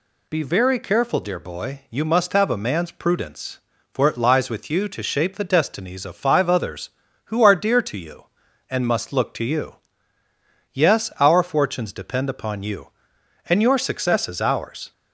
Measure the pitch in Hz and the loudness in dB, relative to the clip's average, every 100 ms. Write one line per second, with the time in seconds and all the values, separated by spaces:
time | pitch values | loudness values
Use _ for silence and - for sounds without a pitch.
0 | _ _ _ 160 139 180 262 254 - 214 | _ _ _ -6 0 0 2 0 0 0
1 | 240 139 101 90 87 87 113 139 _ 120 | 2 -2 -2 -8 -8 -6 -6 -8 _ -4
2 | 156 170 - 202 190 107 110 156 175 _ | 2 2 2 0 2 0 0 -2 -4 _
3 | 170 170 80 - - - _ _ _ - | -2 -2 -4 -10 -16 -16 _ _ _ 0
4 | 147 123 117 131 123 110 - 160 202 - | 0 4 4 4 2 -6 -2 -4 -2 -6
5 | 107 139 180 190 185 180 - - 92 90 | -4 -2 -2 -4 0 2 0 -8 -10 -10
6 | 92 - 135 156 175 180 104 76 - _ | -10 -4 2 2 4 2 0 -6 -14 _
7 | _ _ _ 226 220 185 208 247 - 101 | _ _ _ 4 6 6 2 0 -2 -10
8 | 80 67 _ _ _ _ _ 131 120 117 | -10 -14 _ _ _ _ _ -4 0 -2
9 | - 135 120 - 117 156 92 - _ _ | 0 -2 -2 -4 -4 -4 -6 -12 _ _
10 | _ _ _ _ _ _ _ 131 160 220 | _ _ _ _ _ _ _ 2 4 4
11 | - - 143 175 170 156 139 - 107 - | -2 4 6 6 4 0 0 -2 -8 -8
12 | 92 127 135 - 110 101 101 92 67 _ | -4 -2 -2 -4 -6 -4 -4 -6 -8 _
13 | _ _ _ _ - 190 226 262 - - | _ _ _ _ 0 2 4 2 -2 -4
14 | - - - - 110 131 73 - - _ | 0 -2 -2 -2 -2 -2 -6 -14 -18 _
15 | _ | _